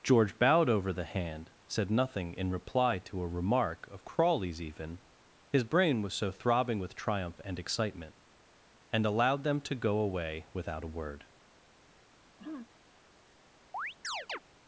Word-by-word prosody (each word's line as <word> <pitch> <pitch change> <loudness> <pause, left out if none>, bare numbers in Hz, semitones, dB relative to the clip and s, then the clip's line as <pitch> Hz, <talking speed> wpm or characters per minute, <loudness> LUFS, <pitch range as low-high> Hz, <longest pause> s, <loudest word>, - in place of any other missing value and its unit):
George 115 -6 +5
bowed 160 +7 +7
over 100 -5 +3
the 90 -2 -4
hand, 80 -3 -6 0.2
said 105 -2 -1
nothing 110 -8 0
in 95 +1 -3
reply 120 +4 +1
to 95 +1 -8
a 90 - -2
remark 90 +1 0
of 95 -1 -17
Crawley's, 135 - +1
even, 80 +2 -9 0.5
his 135 -4 +3
brain 155 - +4
was 100 -1 -4
so 100 -2 -1
throbbing 120 +2 +2
with 90 -2 -7
triumph 95 -6 -3
and 95 -3 -6
excitement, 90 -3 -3 0.8
and 110 -1 +3
allowed 120 +6 +3
them 145 -1 +2
to 140 0 -4
go 110 -4 +1
away 85 -6 -2
without 80 +2 -6
a 80 - -9
word. 75 -3 -8
100 Hz, 135 wpm, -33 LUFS, 85-120 Hz, 0.8 s, bowed